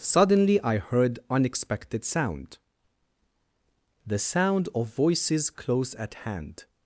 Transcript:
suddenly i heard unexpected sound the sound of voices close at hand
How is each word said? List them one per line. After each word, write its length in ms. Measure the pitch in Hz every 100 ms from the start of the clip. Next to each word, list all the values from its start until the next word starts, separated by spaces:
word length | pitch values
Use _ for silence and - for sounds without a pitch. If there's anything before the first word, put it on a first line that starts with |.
suddenly 560 | - 170 190 196 196 202
i 180 | 120 107
heard 400 | - 123 123 120 _
unexpected 720 | 131 127 - - 107 - 113
sound 540 | - 165 123 73 65 - _ _ _ _ _ _ _ _ _ _ _ _ _ _
the 140 | - 104
sound 500 | - 175 190 196 170
of 140 | 120 113
voices 640 | - 156 170 - 156 147
close 420 | - - 123 127
at 220 | - 107 -
hand 400 | 110 95 76 85 - _